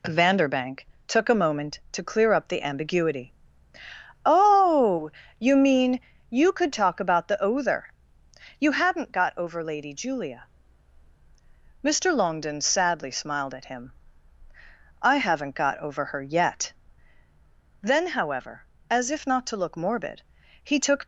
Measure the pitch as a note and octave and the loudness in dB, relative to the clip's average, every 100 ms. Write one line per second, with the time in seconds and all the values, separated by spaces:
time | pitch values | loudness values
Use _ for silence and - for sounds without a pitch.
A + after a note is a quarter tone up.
0 | - D#3+ F3 G3 D3 C#3 B2+ C3+ - _ | -2 2 2 4 0 -2 -6 -10 -18 _
1 | - A3+ A3 A3+ D#3+ D3 D3 - - - | -2 0 2 2 2 0 -6 -12 -12 -12
2 | F3 A3 A3 F#3 - F3+ D3 C#3 D#3 F3+ | -6 0 2 2 0 -6 -6 -6 -4 -2
3 | E3 C#3 B2 _ - _ _ - - - | -2 -4 -12 _ -20 _ _ -20 -20 -20
4 | - - - E4+ G#4 G4+ F#4 D4+ A#3 E3+ | -20 -2 4 6 6 6 6 4 4 2
5 | D3+ - - _ A#3 C#4 C4+ C4 B3+ B3+ | -4 -14 -20 _ 2 6 6 4 2 0
6 | _ _ _ A#3+ F4 F#4 F4 G#3+ F#3+ - | _ _ _ 2 2 2 -2 2 0 0
7 | F#3 F3 - G3+ G3 C4 A#3 D3 - _ | 0 0 0 -2 0 0 -2 -2 -6 _
8 | _ _ _ - - _ D4 C4 F4+ F4 | _ _ _ -20 -20 _ 0 2 0 -2
9 | A#3+ F#3 F3+ - F3 E3 D#3+ D3+ D3 C#3+ | -4 -2 -2 -2 -6 -6 -6 -8 -10 -10
10 | B3 C4 D#3 B2 - _ _ _ _ - | -8 -6 -8 -10 -20 _ _ _ _ -20
11 | - _ _ - _ - - - C#4 D#4 | -20 _ _ -20 _ -20 -20 -4 -2 0
12 | F#4+ D4 F3+ D#3+ D3+ D3 - G3 F3 E3 | 0 2 0 -2 -6 -4 -2 0 0 0
13 | C#3+ - D3+ D3 C3+ B2+ - B2+ B2+ - | -6 -10 -6 -6 -6 -10 -14 -14 -16 -20
14 | - - _ _ - - - - - - | -20 -20 _ _ -20 -20 -20 -20 -20 -2
15 | A#3+ C#4 A3 D#3 C#3 C3+ C#3+ - D3+ C#3+ | 2 2 2 -2 -2 -2 -2 -2 -8 -6
16 | C#3 C#3+ C#3 E3 E3+ - - - - - | -6 -6 -2 2 2 -2 -12 -12 -20 -20
17 | - - _ _ _ _ _ _ G3+ D4 | -20 -20 _ _ _ _ _ _ 0 0
18 | F4+ C4+ D#3+ C3 - A2+ _ _ _ A#3+ | 0 -4 -4 -6 -10 -20 _ _ _ -2
19 | B3 D4+ - C4 B3+ G#3+ E3+ - F3 A#3+ | -2 -4 -2 -2 -2 -6 -6 -4 -4 -4
20 | - - _ _ _ - - C#4+ - C#4 | -8 -12 _ _ _ -20 -2 0 2 0